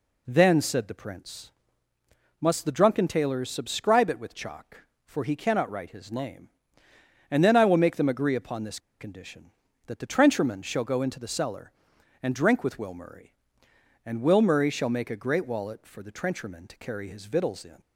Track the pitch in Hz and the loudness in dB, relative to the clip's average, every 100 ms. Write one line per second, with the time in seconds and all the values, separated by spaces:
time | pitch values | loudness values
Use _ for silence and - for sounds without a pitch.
0 | _ _ - 127 185 160 - 135 104 - | _ _ -2 4 6 4 2 -4 -4 -12
1 | 107 95 - - - _ _ _ _ _ | -12 -14 -16 -18 -20 _ _ _ _ _
2 | _ _ _ _ 160 165 156 135 208 214 | _ _ _ _ 0 0 -4 4 4 4
3 | 175 165 143 131 127 - 123 - - 226 | 0 0 -2 -4 -6 -8 -8 -4 4 4
4 | 202 117 117 - 92 76 - - _ _ | 4 -4 -10 -12 -14 -14 -20 -20 _ _
5 | _ - 127 147 226 214 123 101 87 104 | _ -8 -4 -2 0 0 -2 -6 -10 -16
6 | 95 117 135 90 92 _ _ _ _ _ | -8 -8 -8 -12 -20 _ _ _ _ _
7 | _ _ _ 147 185 233 214 175 170 - | _ _ _ 4 6 8 6 6 4 2
8 | 143 123 143 123 - 117 107 - _ _ | -2 0 -2 -2 -4 -10 -8 -12 _ _
9 | 107 92 90 90 85 _ _ _ - - | -16 -16 -18 -20 -20 _ _ _ -14 -12
10 | - - 285 - 143 95 95 139 117 127 | -4 6 6 6 0 -2 -6 -6 -2 -2
11 | 135 127 120 - 139 95 - _ _ _ | -2 -6 -8 -4 -4 -6 -16 _ _ _
12 | _ _ 131 127 175 247 135 - 101 87 | _ _ -6 2 2 2 0 -6 -12 -12
13 | 85 - - _ _ _ _ _ _ _ | -16 -20 -20 _ _ _ _ _ _ _
14 | - 117 135 202 214 147 143 - 123 120 | -10 -2 2 4 4 2 0 -2 -4 -4
15 | 117 107 123 165 123 113 101 113 _ - | -6 -8 -2 -4 -2 -8 -8 -14 _ -18
16 | 101 - 185 175 107 85 90 - - 104 | -16 -8 -6 -6 -10 -14 -20 -16 -10 -10
17 | 98 104 101 147 165 92 85 80 _ | -10 -14 -4 -2 -2 -6 -18 -20 _